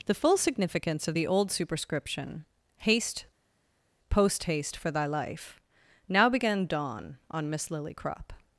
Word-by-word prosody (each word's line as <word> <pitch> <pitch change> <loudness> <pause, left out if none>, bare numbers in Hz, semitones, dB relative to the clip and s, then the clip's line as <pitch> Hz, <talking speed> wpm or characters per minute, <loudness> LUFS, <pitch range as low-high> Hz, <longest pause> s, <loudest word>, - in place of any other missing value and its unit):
The 210 - +4
full 320 - +5
significance 175 - 0
of 165 - -2
the 165 -1 +1
old 195 +1 +2
superscription, 155 -3 -4 0.3
"Haste, 220 +1 +2 0.8
post 200 -1 +3
haste, 150 -4 -2
for 165 - -3
thy 150 -1 0
life," 150 0 -6 0.5
now 205 +6 +7
began 220 -7 +1
dawn 145 -5 -5
on 155 -1 -4
Miss 155 -1 -3
Lillycrop. 155 -1 -8
165 Hz, 135 wpm, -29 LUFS, 150-205 Hz, 0.8 s, now